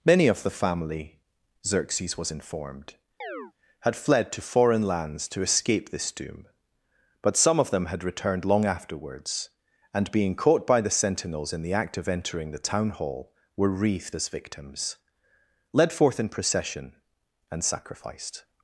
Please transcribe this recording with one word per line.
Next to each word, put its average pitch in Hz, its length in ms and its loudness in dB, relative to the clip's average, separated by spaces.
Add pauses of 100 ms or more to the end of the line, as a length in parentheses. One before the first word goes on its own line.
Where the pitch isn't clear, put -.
Many 175 220 8
of 107 160 6
the - 80 0
family, 80 680 -2 (440)
Xerxes 90 540 -2
was 85 140 -6
informed, 71 640 -10 (880)
had 113 160 0
fled 123 360 2
to - 100 -10
foreign 117 420 4
lands 82 460 -2
to 95 120 -4
escape - 480 0
this - 220 -6
doom; 73 340 -14 (760)
but 101 140 2
some 165 220 6
of 143 140 2
them 90 140 2
had 85 180 -6
returned 92 400 -2
long 101 200 4
afterwards, 76 840 -6 (420)
and 101 200 0
being 98 240 2
caught - 280 4
by 123 160 4
the 104 120 0
sentinels 85 600 -2
in 82 100 -6
the 87 120 -2
act 101 240 -2
of 90 100 -4
entering 87 440 -4
the 76 120 -10
town 107 260 0
hall 69 420 -8 (240)
were 98 140 4
wreathed 95 460 -2
as 82 140 -6
victims, - 680 -10 (760)
led 165 220 4
forth 139 260 4
in 113 80 -2
procession, 82 720 -4 (520)
and 82 140 -6
sacrificed. - 840 -8 (180)